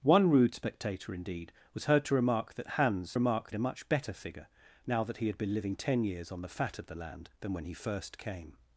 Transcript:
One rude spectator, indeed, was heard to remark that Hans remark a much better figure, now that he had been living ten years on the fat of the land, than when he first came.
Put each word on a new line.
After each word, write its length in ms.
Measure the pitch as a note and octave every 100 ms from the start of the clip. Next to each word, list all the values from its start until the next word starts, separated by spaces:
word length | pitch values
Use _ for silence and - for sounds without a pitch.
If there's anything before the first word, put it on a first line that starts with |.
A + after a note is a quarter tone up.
One 260 | C3 F#3+ F#3
rude 240 | C#3 A#2+
spectator, 600 | - A2 - G#2+ F#2+ -
indeed, 400 | F#2 F2+ F2 E2+ _ _
was 120 | -
heard 180 | - D3
to 100 | C#3+
remark 400 | C#3 B2 A2+ -
that 160 | - -
Hans 460 | - C3+ F#2+ F2+
remark 400 | B2 B2 A2 -
a 40 | G#2+
much 300 | B2+ - -
better 260 | D3 -
figure, 340 | - E2+ D#2+ - _ - _ -
now 160 | A#2
that 140 | A2 A2+
he 100 | A2
had 100 | G2+
been 160 | G#2
living 220 | G#2+ G2 F#2+
ten 280 | - B2
years 260 | G#2+ F2+ E2+
on 120 | F2+
the 60 | F2
fat 300 | - B2+ -
of 80 | -
the 80 |
land, 360 | E2 E2 D#2 E2 _
than 140 | G#2
when 100 | F2+
he 100 | D#2+
first 440 | E2 A2+ G2+ - -
came. 400 | A2+ F#2 D#2+ - _